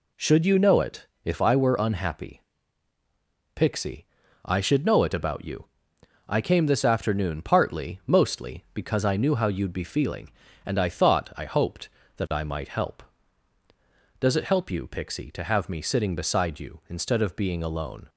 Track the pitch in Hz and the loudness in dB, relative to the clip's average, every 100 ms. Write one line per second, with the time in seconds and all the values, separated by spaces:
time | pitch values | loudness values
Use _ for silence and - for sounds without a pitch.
0 | _ _ - 156 170 190 196 120 64 - | _ _ 4 4 6 4 6 4 2 -6
1 | - _ 90 82 95 135 131 127 113 90 | -20 _ -6 2 4 4 4 2 0 0
2 | 90 78 - - _ _ _ _ _ _ | -4 -6 -12 -14 _ _ _ _ _ _
3 | _ _ _ _ _ - 165 - - 58 | _ _ _ _ _ 0 0 0 -8 -10
4 | _ _ _ _ - 95 - 139 175 202 | _ _ _ _ -2 -2 2 2 4 2
5 | 82 87 78 71 80 58 - _ _ _ | 2 0 -4 -6 -8 -10 -12 _ _ _
6 | _ _ - 113 - 175 151 139 123 113 | _ _ -4 -2 2 2 2 2 2 2
7 | - 98 95 78 - 180 - 80 73 95 | 0 0 0 -2 2 2 2 -2 -6 -8
8 | - 139 - - 64 - _ - - 107 | 2 2 2 -2 -10 -12 _ -10 -2 0
9 | 101 98 131 110 110 95 98 92 87 151 | 0 0 0 2 0 0 -2 -2 -4 -2
10 | 123 52 - _ - - - 98 90 - | -2 -4 -12 _ -20 -14 -4 0 0 4
11 | 175 82 - - 78 151 123 - - _ | 4 4 0 -12 -4 -2 -2 -4 -20 _
12 | _ - 90 76 76 73 67 - 98 - | _ -8 -4 -4 -4 -6 -6 -6 -6 -8
13 | - _ _ _ _ _ _ _ _ _ | -20 _ _ _ _ _ _ _ _ _
14 | _ _ 131 139 - 190 - 87 64 - | _ _ 0 0 0 -2 0 -6 -6 -8
15 | - - 64 - 85 107 92 82 - 127 | -8 -10 -10 -10 -2 -2 -2 -6 -2 -2
16 | 104 85 - 101 90 73 65 80 _ 85 | 0 -2 -2 -2 -2 -4 -14 -14 _ -10
17 | - 117 104 - 95 87 82 80 76 53 | -2 0 0 -2 -2 -2 -4 -4 -6 -10
18 | - | -16